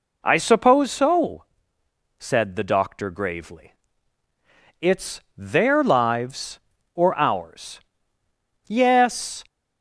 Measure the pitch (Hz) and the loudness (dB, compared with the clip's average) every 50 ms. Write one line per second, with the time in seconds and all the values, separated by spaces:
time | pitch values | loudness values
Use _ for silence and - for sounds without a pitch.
0 | _ _ _ _ - - 143 160 - - 233 - - 254 254 285 285 226 - - | _ _ _ _ 0 0 0 0 4 2 2 4 6 4 4 4 2 -2 -2 0
1 | 277 294 349 349 285 117 85 78 _ _ _ _ _ _ _ _ _ _ _ _ | 0 2 2 0 0 -2 -6 -14 _ _ _ _ _ _ _ _ _ _ _ _
2 | _ _ _ _ - - 131 117 110 98 90 104 101 92 104 98 95 - - - | _ _ _ _ -6 -2 0 0 0 -2 -4 -8 -2 0 0 0 0 -2 -6 -10
3 | 104 98 87 98 101 92 85 85 82 - 87 80 85 - _ _ _ _ _ _ | -10 -10 -8 -6 -6 -6 -6 -8 -14 -16 -20 -20 -20 -20 _ _ _ _ _ _
4 | _ _ _ _ _ _ _ _ _ _ _ _ _ _ _ _ 156 180 190 - | _ _ _ _ _ _ _ _ _ _ _ _ _ _ _ _ -2 -2 -2 -2
5 | - - - - _ _ _ - 98 98 107 156 208 262 285 302 294 233 139 123 | -4 -14 -14 -16 _ _ _ -16 -12 0 0 2 2 4 2 2 2 4 4 4
6 | 120 117 120 120 123 131 139 - - - - _ _ _ _ _ _ _ _ 175 | 4 2 0 -2 -4 -8 -10 -14 -14 -14 -16 _ _ _ _ _ _ _ _ 0
7 | 175 180 - 151 147 127 104 92 82 82 - - - - - - _ _ _ _ | 0 0 2 2 0 0 0 -2 -6 -14 -20 -20 -20 -20 -20 -20 _ _ _ _
8 | _ _ _ _ _ _ _ _ _ _ _ _ _ _ 208 240 254 247 254 247 | _ _ _ _ _ _ _ _ _ _ _ _ _ _ -2 0 2 4 6 4
9 | 247 233 - - - - - - - _ _ _ _ _ _ _ | 4 2 0 -8 -12 -12 -14 -16 -18 _ _ _ _ _ _ _